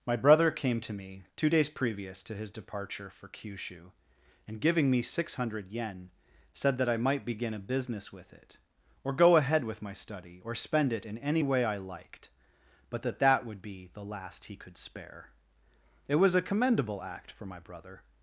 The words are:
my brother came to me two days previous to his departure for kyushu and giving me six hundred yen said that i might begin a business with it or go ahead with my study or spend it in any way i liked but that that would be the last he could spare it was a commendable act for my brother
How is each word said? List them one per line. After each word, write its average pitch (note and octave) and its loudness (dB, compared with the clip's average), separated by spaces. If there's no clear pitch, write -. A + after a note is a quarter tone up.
my A#2+ 2
brother D3+ 8
came B2 0
to A2 -8
me F#2+ -12
two D3+ 2
days D3+ 4
previous G2 -4
to A2+ -10
his G#2 -6
departure G2+ -10
for - -18
kyushu F#2 -12
and A2 -8
giving D3+ 4
me B2 4
six - -4
hundred G#2+ -4
yen G2 -6
said C3+ 2
that B2+ 2
i A#2 2
might B2+ 0
begin A2 -4
a G#2+ -6
business A#2 -4
with F2+ -16
it - -20
or C3+ -2
go E3+ 8
ahead C#3+ 4
with A2 -6
my G2+ -8
study F2+ -12
or A2+ -6
spend C#3+ 2
it G#2+ -2
in G#2+ -8
any D3 0
way C3 2
i G#2+ 0
liked F#2 -12
but A#2+ -4
that A#2+ -2
that C3+ 6
would G#2 -10
be F#2 -12
the G2+ -10
last G2 -8
he G2 -10
could F2+ -16
spare - -14
it C#3+ 2
was F3+ 6
a F3+ 4
commendable F3+ 2
act F2+ -10
for - -14
my F#2 -8
brother F2+ -14